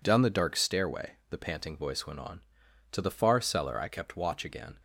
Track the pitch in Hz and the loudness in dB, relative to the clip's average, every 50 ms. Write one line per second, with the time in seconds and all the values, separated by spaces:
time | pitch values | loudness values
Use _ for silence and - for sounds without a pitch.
0 | - 104 107 123 127 113 101 98 87 78 - - - - - 95 95 80 65 - | 6 6 6 6 6 4 4 2 2 2 2 0 0 2 2 0 0 0 -2 -6
1 | - - - _ _ _ - - - - 80 73 - 80 78 73 80 69 67 - | -8 -10 -12 _ _ _ -10 -6 -4 -6 -6 -4 -6 -8 -6 -4 -4 -4 -4 -4
2 | - 76 76 71 65 - 90 - - _ _ _ _ _ _ - _ _ - - | -6 -6 -10 -10 -10 -10 -12 -14 -18 _ _ _ _ _ _ -20 _ _ -6 -2
3 | - 95 - - 113 110 120 123 - - - 92 71 67 58 55 73 - - - | -2 -2 2 4 6 6 6 6 2 2 0 0 0 0 -2 -4 -4 -4 -6 -8
4 | 82 - - 90 87 85 85 - - - - - - - - - | -10 -8 -4 -2 -2 -2 -2 -2 -8 -10 -10 -10 -12 -12 -14 -16